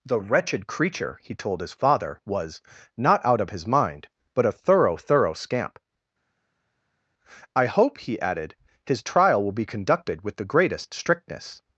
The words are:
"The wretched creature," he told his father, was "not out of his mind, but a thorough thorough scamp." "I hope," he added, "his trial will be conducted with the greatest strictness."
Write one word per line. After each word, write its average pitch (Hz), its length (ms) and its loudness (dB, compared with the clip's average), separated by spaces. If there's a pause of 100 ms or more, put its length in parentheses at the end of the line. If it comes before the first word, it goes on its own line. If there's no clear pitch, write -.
"The 120 160 -2
wretched 110 460 0
creature," - 560 -4
he - 140 -10
told 92 260 -4
his 85 120 -8
father, 107 520 0
was 90 380 -6 (340)
"not 160 260 2
out 120 160 4
of 95 120 -2
his 82 160 -10
mind, 107 400 -2 (260)
but 120 140 2
a 170 40 2
thorough 147 460 2
thorough 107 380 2
scamp." - 420 -6 (1800)
"I 127 120 4
hope," 240 320 2
he - 200 -6
added, 82 380 -4 (280)
"his 131 160 -2
trial 175 400 4
will 101 140 -2
be 113 100 -2
conducted 101 600 -2
with 101 100 -8
the 110 80 -10
greatest 117 500 -2
strictness." - 680 -6 (160)